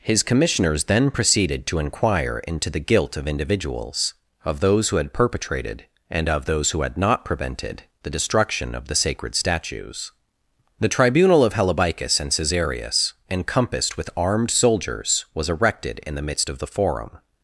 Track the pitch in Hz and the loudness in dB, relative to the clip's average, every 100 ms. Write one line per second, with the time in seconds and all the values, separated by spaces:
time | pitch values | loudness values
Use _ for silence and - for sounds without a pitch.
0 | - 110 - 123 160 - 85 78 - 104 | 2 0 4 4 4 2 2 2 2 2
1 | 139 - 104 110 87 67 - 82 73 - | 2 2 2 2 2 0 -2 -2 -2 0
2 | 113 92 62 58 - 82 87 80 71 110 | 2 2 0 -4 -6 -4 -4 -4 2 2
3 | 71 78 71 73 73 101 73 60 58 - | 2 -4 -4 -2 -2 -2 -2 -6 -6 -4
4 | - - _ _ - 73 98 104 107 90 | -4 -6 _ _ -6 0 4 4 2 0
5 | 71 - 120 - - 67 57 55 - _ | -2 0 0 0 -4 -6 -6 -10 -16 _
6 | _ 85 80 76 71 78 73 82 65 - | _ -2 0 0 0 0 0 -2 -2 0
7 | 101 123 - 69 65 65 52 - _ _ | 0 0 -2 -4 -4 -6 -10 -10 _ _
8 | - 73 - 110 107 - 62 60 - - | -8 -6 0 2 2 -2 -6 -8 -4 -2
9 | 78 69 60 - 92 85 - 55 50 - | -2 -2 -6 -2 0 -2 -4 -12 -12 -12
10 | - _ _ _ _ _ _ _ 110 - | -14 _ _ _ _ _ _ _ -2 4
11 | 123 135 190 165 113 117 95 87 87 - | 4 6 8 8 6 4 2 2 0 0
12 | 64 - 71 - 76 87 80 60 55 - | -2 -2 0 -2 0 0 0 -4 -4 -2
13 | - - _ 92 - 131 120 67 - - | -2 -6 _ -4 0 0 0 -2 -4 -6
14 | - - 90 107 117 - 123 107 - 55 | -6 -2 0 0 0 4 4 2 -2 -6
15 | - - - - 80 82 110 - 69 - | -2 -2 -2 -4 -2 2 2 2 -8 -8
16 | - 71 73 71 - 67 - - 95 60 | -8 -6 -4 -4 -4 -6 -6 0 0 0
17 | 55 - _ _ | -8 -16 _ _